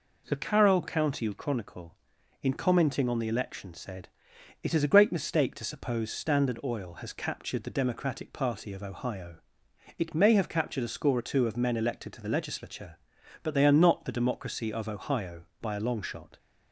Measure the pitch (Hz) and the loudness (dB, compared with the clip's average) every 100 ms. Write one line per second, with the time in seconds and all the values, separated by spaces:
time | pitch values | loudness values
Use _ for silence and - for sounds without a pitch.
0 | _ _ - 139 - 214 208 185 147 160 | _ _ -6 -4 0 4 6 6 2 0
1 | 156 139 110 101 - 127 104 92 85 _ | 0 0 -4 -2 -2 -2 -4 -12 -14 _
2 | _ _ _ _ 135 131 - 180 156 139 | _ _ _ _ -2 0 2 4 4 2
3 | 123 120 110 117 131 - 95 85 - 95 | 0 0 0 -2 -2 -8 -12 -12 -10 -10
4 | - _ _ - - - 143 160 143 196 | -12 _ _ -20 -20 -8 -2 0 6 6
5 | 208 170 - 160 135 - - - - 117 | 6 0 0 0 0 -2 -12 -8 -4 -2
6 | 110 - - 143 139 120 139 117 90 85 | -4 -6 0 2 2 0 -4 -4 -6 -10
7 | 117 - - - - 120 110 135 127 117 | -12 -6 -6 -6 -6 -6 -4 -2 -2 -2
8 | 139 - - - 131 107 110 95 98 92 | -6 -6 -12 -4 -2 -2 -8 -8 -8 -6
9 | 127 101 87 78 _ _ _ _ - - | -6 -6 -10 -14 _ _ _ _ -20 -6
10 | 170 156 208 214 175 165 - - 120 - | -2 4 6 6 4 -2 -2 -4 -4 0
11 | 147 127 - 139 120 117 123 117 113 - | 2 2 0 2 2 2 0 2 -2 -4
12 | 110 - 104 143 - - 101 - 90 - | -12 -8 -2 -2 -4 -10 -12 -12 -14 -16
13 | _ _ - - 156 139 143 143 175 - | _ _ -20 -8 -2 4 6 8 6 4
14 | - 120 120 117 117 - 110 113 107 104 | -4 -2 -2 -2 -8 -6 -4 -4 -6 -8
15 | - 127 92 85 - _ 110 104 113 117 | -2 -2 -2 -10 -16 _ -6 -2 -2 -2
16 | 95 85 80 - _ _ _ | -6 -10 -14 -20 _ _ _